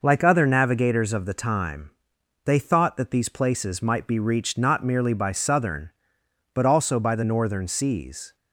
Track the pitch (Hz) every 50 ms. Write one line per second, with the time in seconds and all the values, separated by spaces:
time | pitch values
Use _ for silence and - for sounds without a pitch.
0 | - 143 143 143 - 175 180 175 151 135 131 131 131 123 127 113 127 120 113 117
1 | 110 101 113 104 90 98 95 - - 117 110 101 92 80 73 73 76 73 _ _
2 | _ _ _ _ _ _ _ _ _ - 143 143 - - 175 170 175 160 - -
3 | 127 - - 123 117 - _ - 135 127 123 - - 98 90 - - 113 117 -
4 | - - 117 110 107 113 113 117 110 - - - 120 135 147 - - 127 127 127
5 | 123 120 117 101 104 98 92 - - - 143 147 117 101 78 73 76 80 _ _
6 | _ _ _ _ _ _ _ _ _ _ _ 127 127 131 143 160 - - 139 117
7 | 107 113 113 110 113 110 113 113 117 104 104 95 92 90 - - 139 139 120 87
8 | 65 64 - - - - _ _ _ _